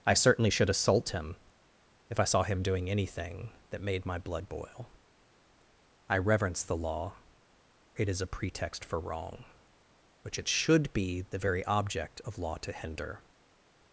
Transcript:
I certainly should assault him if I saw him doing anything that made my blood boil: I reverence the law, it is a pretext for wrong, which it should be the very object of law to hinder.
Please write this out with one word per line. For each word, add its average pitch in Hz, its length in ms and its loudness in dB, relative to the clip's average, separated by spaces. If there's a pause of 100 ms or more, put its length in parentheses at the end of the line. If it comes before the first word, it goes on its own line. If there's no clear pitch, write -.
I 101 100 6
certainly 117 340 6
should 104 200 4
assault - 400 2
him 85 260 -4 (720)
if 110 100 0
I 101 60 4
saw 95 180 4
him 92 200 0
doing 92 260 0
anything 92 600 -4 (180)
that 87 140 -8
made 95 220 -2
my 90 120 -2
blood 87 320 -6
boil: 80 400 -10 (1200)
I 98 80 4
reverence 98 460 2
the 90 120 -2
law, 82 380 -4 (840)
it 107 100 2
is 95 140 -2
a 90 60 -4
pretext - 560 -6
for - 160 -4
wrong, 85 460 -8 (760)
which - 160 -8
it - 100 -4
should 160 460 4
be 92 280 0
the 95 180 -6
very 95 240 0
object 101 600 0
of - 140 -8
law 82 200 -4
to - 140 -8
hinder. 78 520 -8 (680)